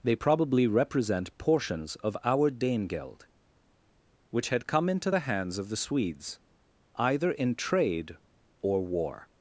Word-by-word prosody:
They 115 -2 +3
probably 135 0 +4
represent 110 - +1
portions 90 - 0
of 110 -1 -3
our 135 +4 +4
Danegeld 120 -6 -3 1.0
which 120 +3 -1
had 120 -1 0
come 160 +4 +2
into 185 +1 0
the 190 -1 +3
hands 95 - -3
of 100 0 -6
the 110 - -5
Swedes 100 - -3 0.6
either 140 +8 +2
in 125 -3 0
trade 85 - 0 0.4
or 95 -1 +1
war. 90 -2 -4
120 Hz, 135 wpm, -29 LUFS, 95-145 Hz, 1.0 s, probably